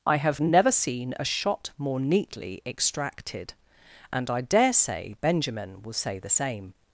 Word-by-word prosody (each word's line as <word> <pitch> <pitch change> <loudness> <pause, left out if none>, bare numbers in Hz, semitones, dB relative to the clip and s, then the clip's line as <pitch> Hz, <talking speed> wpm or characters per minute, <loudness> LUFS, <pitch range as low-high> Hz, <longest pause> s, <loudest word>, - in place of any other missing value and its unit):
I 150 - +4
have 150 -1 -1
never 175 - +5
seen 125 - 0
a 145 - -5
shot 200 +9 -2
more 135 -3 -4
neatly 135 - -2
extracted; - - -3 0.6
and 130 -1 -3
I 120 0 -1
dare 220 - +4
say 105 - +2
Benjamin 120 - -2
will 115 +1 -12
say 95 -3 -3
the 100 - -13
same." 100 -7 0
135 Hz, 155 wpm, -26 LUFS, 110-160 Hz, 0.6 s, never